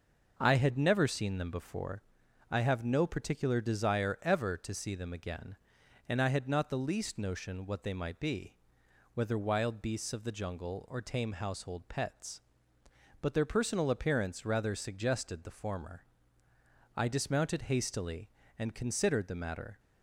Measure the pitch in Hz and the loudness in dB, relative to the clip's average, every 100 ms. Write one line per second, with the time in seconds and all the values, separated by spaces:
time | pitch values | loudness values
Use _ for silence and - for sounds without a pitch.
0 | _ _ _ _ 120 135 139 127 151 208 | _ _ _ _ 4 6 6 4 4 6
1 | 143 - 104 95 87 87 - 95 92 95 | 4 2 -2 0 -2 -4 -6 -6 -6 -6
2 | _ _ _ _ _ 117 120 123 120 135 | _ _ _ _ _ 2 4 2 4 2
3 | 170 160 - 151 139 120 113 107 107 104 | 2 0 -4 0 2 2 2 2 4 4
4 | 98 - 165 185 107 87 - - 107 95 | 2 0 0 2 2 -4 -6 -6 -6 -4
5 | 87 87 87 80 - 95 _ _ _ - | -6 -6 -6 -8 -10 -16 _ _ _ -20
6 | - 123 131 139 127 147 151 131 135 208 | -4 0 2 2 2 0 0 -2 -2 -2
7 | - - 101 90 - 92 95 101 104 92 | -4 -4 -4 -4 -6 -8 -4 -4 -4 -4
8 | 85 85 156 104 95 _ _ _ _ _ | -4 -4 -4 -4 -6 _ _ _ _ _
9 | _ - 110 113 104 107 117 110 113 110 | _ -2 0 0 2 2 2 0 -4 -4
10 | - 113 113 107 92 87 87 98 - 127 | -4 -6 -6 -4 -6 -4 -6 -6 -6 -8
11 | - 127 113 95 104 95 - 90 - - | -4 -2 -2 -2 -4 -4 -6 -10 -8 -6
12 | 123 _ - - _ _ _ _ - _ | -6 _ -14 -14 _ _ _ _ -20 _
13 | - - 147 160 151 214 233 196 147 120 | -20 -4 0 2 4 2 2 2 2 2
14 | 160 139 95 - 110 110 107 101 - 95 | 2 2 2 -2 0 2 2 -2 -6 -2
15 | 120 123 - 85 - - 107 95 85 90 | 0 0 -2 -8 -10 -8 -4 -4 -6 -14
16 | _ _ _ _ _ _ _ - _ - | _ _ _ _ _ _ _ -20 _ -2
17 | 117 135 - 139 160 156 - 131 - - | 0 0 2 2 2 -2 2 0 2 -2
18 | 85 82 101 _ - - 110 - 123 - | -4 -6 -10 _ -20 -6 -6 -2 -4 2
19 | 202 127 95 87 85 - - 101 _ _ | 2 2 0 -4 -4 -6 -10 -16 _ _